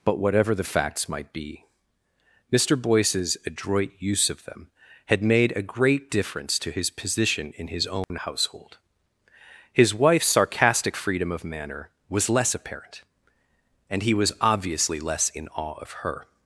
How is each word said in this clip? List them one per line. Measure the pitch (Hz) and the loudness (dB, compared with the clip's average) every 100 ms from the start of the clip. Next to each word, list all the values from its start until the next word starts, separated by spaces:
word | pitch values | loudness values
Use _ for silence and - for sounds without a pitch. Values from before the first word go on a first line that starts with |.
But, | - 95 | 0 2
whatever | 98 101 107 | 2 2 2
the | 98 | 0
facts | 90 - 73 - - | 0 0 0 -4 -6
might | 73 73 | -8 -8
be, | 80 76 76 _ _ _ _ _ _ _ _ _ | -12 -12 -14 _ _ _ _ _ _ _ _ _
Mister | 123 - | 0 2
Boyce's | 143 120 110 104 95 87 - | 0 4 4 4 0 -4 -4
adroit | - 80 - 98 98 _ | -6 -8 -2 -2 -2 _
use | 95 101 - | -4 0 0
of | 71 | -2
them | - - 82 _ - - - | -12 -16 -18 _ -20 -20 0
had | 104 | 2
made | 107 117 120 | 4 4 4
a | 107 | 0
great | 101 117 131 139 139 | -6 0 2 2 0
difference | 107 92 - 69 - | -2 -2 -8 -4 -4
to | 85 | -4
his | 92 87 | -4 -4
position | - 98 - 110 - 76 | -4 -4 0 0 0 -6
in | - 82 | -10 -8
his | 85 | -4
own | 87 95 92 | -4 -4 -6
household. | 82 - 73 - 69 69 - _ _ _ _ _ - - - _ | -6 -8 -4 -6 -6 -20 -20 _ _ _ _ _ -20 -20 -20 _
His | - 113 | 6 6
wife's | 104 143 165 - | 6 4 4 4
sarcastic | - 98 - 120 117 107 | 4 4 4 4 4 -2
freedom | - - 90 87 | -4 -4 -2 -2
of | 85 | -4
manner | 85 78 73 71 82 _ _ | -6 -8 -10 -12 -14 _ _
was | 98 - | -2 2
less | 120 120 | 2 2
apparent; | 92 - - - - _ _ _ _ _ _ _ _ _ | -2 -8 -14 -14 -20 _ _ _ _ _ _ _ _ _
and | 95 | -2
he | 110 | 2
was | 104 104 - | 2 0 2
obviously | 110 107 92 78 - 80 | 2 2 -2 -4 -2 -4
less | 80 78 - | -4 -4 -4
in | 78 78 | -6 -10
awe | - 78 78 | -8 -8 -10
of | - - | -14 -8
her. | 85 73 - _ | -8 -8 -14 _